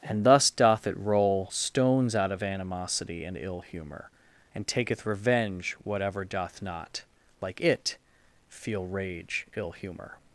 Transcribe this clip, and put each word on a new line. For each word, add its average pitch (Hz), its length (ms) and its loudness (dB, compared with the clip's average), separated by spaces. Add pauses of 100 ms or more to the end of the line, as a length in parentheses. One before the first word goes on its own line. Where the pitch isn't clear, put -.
And 107 160 0
thus 135 260 8
doth 110 380 6
it 95 100 -2
roll 98 520 2
stones 127 640 2
out 98 160 2
of 98 120 -4
animosity 90 840 -4
and 90 160 -8
ill 90 280 -6
humour, 76 420 -12 (420)
and 104 140 -6
taketh - 380 -2
revenge 107 800 0
whatever 98 400 -2
doth 92 380 -6
not, 85 400 -8 (400)
like 92 180 -6
it, - 380 0 (540)
feel 101 340 -4
rage 92 600 -4 (100)
ill 87 160 -6
humour. 92 460 -12 (160)